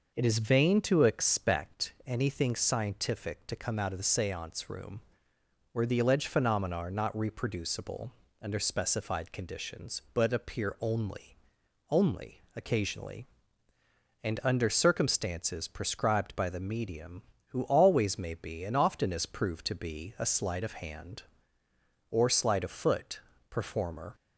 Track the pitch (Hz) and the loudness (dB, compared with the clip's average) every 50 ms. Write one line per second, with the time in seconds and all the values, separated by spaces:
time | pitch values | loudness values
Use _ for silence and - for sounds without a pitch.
0 | _ _ _ - 127 117 110 113 110 - 131 135 147 170 196 214 - - 190 160 | _ _ _ 0 2 2 2 2 4 4 6 6 8 6 6 4 4 4 6 8
1 | 139 110 - - - - - - - 117 92 73 - - - _ - - - _ | 8 6 6 2 0 0 0 0 2 0 0 0 -2 -8 -8 _ -8 -8 -8 _
2 | - 131 123 117 135 143 - - 143 123 117 - - - 131 117 107 101 101 - | -8 -4 -2 0 0 0 2 2 0 0 2 0 0 0 2 0 0 -2 -2 -2
3 | - - 113 - - - 80 _ _ - 110 - - - 110 107 101 95 95 90 | -2 -2 -2 -2 -4 -8 -8 _ _ -10 -10 -6 -4 -4 -2 0 -2 -2 -2 -2
4 | 98 - - 127 107 101 92 85 82 80 - - - - 98 92 95 98 98 107 | -2 0 0 2 0 0 -2 -4 -8 -8 -10 -12 -10 -10 -10 -10 -10 -12 -12 -14
5 | - _ _ _ _ _ _ _ _ _ _ _ _ _ _ 117 117 120 123 120 | -16 _ _ _ _ _ _ _ _ _ _ _ _ _ _ -2 0 2 2 2
6 | 117 123 135 147 - - - 151 131 117 107 104 95 90 87 85 85 90 95 104 | 4 4 4 4 2 0 0 2 4 4 2 2 0 -2 -4 -4 -4 -4 -2 -2
7 | 107 104 - 110 110 107 - - - 107 98 71 - - - - - - - - | -2 -2 -2 -2 -2 -2 -2 -4 -4 -4 -4 -4 -6 -6 -6 -6 -6 -8 -8 -8
8 | - 123 - _ _ _ _ _ - 107 104 104 - - - - 90 - - 107 | -10 -12 -14 _ _ _ _ _ -6 -4 -4 -2 -2 -2 -2 -2 -2 0 -2 -4
9 | - - 92 85 82 - - - 95 85 80 80 - - - - - 104 - - | -2 -4 -4 -4 -4 -8 -10 -10 -10 -8 -8 -10 -10 -10 -10 -12 -12 -12 -12 -12
10 | _ - _ 120 113 110 123 117 - - - 123 107 98 - _ 117 113 113 113 | _ -4 _ 2 2 2 2 -2 -4 -6 -4 -2 -2 -2 -2 _ -2 -2 0 0
11 | 110 95 - - - - - _ _ _ _ _ _ _ _ _ _ _ 147 175 | -2 -4 -6 -10 -14 -18 -20 _ _ _ _ _ _ _ _ _ _ _ 2 4
12 | 202 156 95 - - 57 - - - _ _ 113 - - 120 110 101 - - - | 4 4 2 -2 -8 -12 -14 -20 -20 _ _ -12 -2 0 0 0 0 -2 -4 -8
13 | 104 101 98 104 120 _ _ _ _ _ _ _ _ _ _ _ _ _ _ _ | -10 -10 -10 -12 -14 _ _ _ _ _ _ _ _ _ _ _ _ _ _ _
14 | _ _ _ _ - 110 110 - - 131 127 123 120 107 - - - 170 170 - | _ _ _ _ -4 -4 -4 0 0 0 2 4 2 2 2 4 4 4 4 4
15 | 160 123 - - - 95 87 82 - - - 80 - - _ - 101 - - - | 0 0 0 -2 -2 -4 -6 -4 -6 -6 -6 -6 -8 -10 _ -6 -6 -6 -4 0
16 | - 113 107 104 98 - - - 95 90 90 87 95 98 110 117 117 101 85 76 | 2 2 2 2 0 -2 -4 -4 -4 -2 -2 -4 -6 -4 -4 -4 -4 -6 -8 -10
17 | 80 82 87 113 - - _ _ _ _ - 127 123 - 139 147 175 196 180 135 | -12 -12 -14 -16 -16 -18 _ _ _ _ -4 -4 0 4 6 8 8 8 8 6
18 | 107 98 - - 92 82 82 - - 85 80 82 87 104 117 139 156 185 - - | 2 2 0 -4 -4 -6 -6 -8 -8 -10 -8 -8 -6 -2 2 2 2 2 2 0
19 | 131 95 87 82 - - - - 117 95 82 - - - 107 90 90 85 78 76 | -2 0 0 -2 -4 -6 -2 -2 -2 -2 -2 -4 -6 -6 -6 -4 -6 -6 -6 -6
20 | 80 98 - - 120 - - - - 92 87 92 95 110 - - 90 80 76 78 | -10 -12 -6 -4 -4 -2 -2 -2 -2 -2 -2 -2 -4 -6 -6 -8 -10 -10 -10 -12
21 | 80 85 - - - - _ _ _ _ _ _ _ _ _ _ _ _ _ _ | -12 -14 -14 -16 -16 -20 _ _ _ _ _ _ _ _ _ _ _ _ _ _
22 | _ _ - 113 120 123 - - - 117 104 95 90 87 - - - 165 113 - | _ _ 2 2 4 4 4 2 2 2 2 2 0 -4 -8 0 2 2 2 2
23 | - _ - - - - _ _ _ _ - 117 104 - - 117 92 85 82 80 | -2 _ -14 -14 -14 -20 _ _ _ _ -6 -6 -6 -2 -4 -2 -2 -2 -4 -8
24 | 82 90 - _ _ _ _ | -12 -12 -14 _ _ _ _